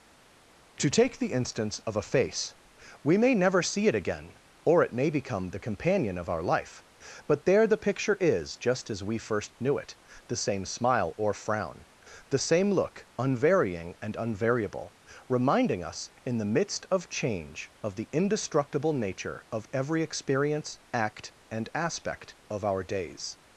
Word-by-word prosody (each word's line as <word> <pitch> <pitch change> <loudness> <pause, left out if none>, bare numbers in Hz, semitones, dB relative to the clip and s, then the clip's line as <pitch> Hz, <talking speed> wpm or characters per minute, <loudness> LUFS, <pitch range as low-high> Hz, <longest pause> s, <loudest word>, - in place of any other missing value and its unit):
To - - +3
take 235 +1 +4
the 245 -4 -2
instance 115 -6 -2
of - - -3
a - - 0
face, - - 0 0.4
we 160 +7 +5
may 250 +5 +6
never 190 -4 +5
see 200 +6 +1
it 210 - +6
again, 95 - -4 0.2
or - - +7
it - - -1
may 130 +7 +2
become 100 - -3
the - - -10
companion 130 - 0
of 85 - -7
our - - -2
life, - - -1 0.4
but 150 0 +2
there 205 +4 +8
the 220 -1 +2
picture 205 0 +2
is 80 - +1
just 125 +3 -1
as 105 -4 -5
we 110 +3 -3
first 105 -1 -4
knew - - +1
it, - - -11 0.3
the - - -4
same 95 -2 -1
smile 120 +8 +1
or 105 -1 +1
frown, 105 -5 -5 0.4
the 135 - +2
same 175 +8 +4
look, 190 - -1
unvarying 115 - +2
and 105 +1 -6
unvariable, 115 -1 -1 0.3
reminding 130 - +3
us - - -8
in 125 -3 -2
the 105 -2 -2
midst 200 - +1
of 185 -1 0
change 85 -10 -4
of 105 -4 -5
the 110 - -6
indestructible 155 -4 +1
nature 105 -10 -5
of 110 0 -6
every 160 +5 0
experience, 145 0 -1 0.2
act, 110 -3 -2 0.2
and 110 0 -5
aspect 160 +3 -4
of 105 0 -4
our 95 -2 0
days. - - -6
125 Hz, 165 wpm, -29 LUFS, 105-170 Hz, 0.4 s, there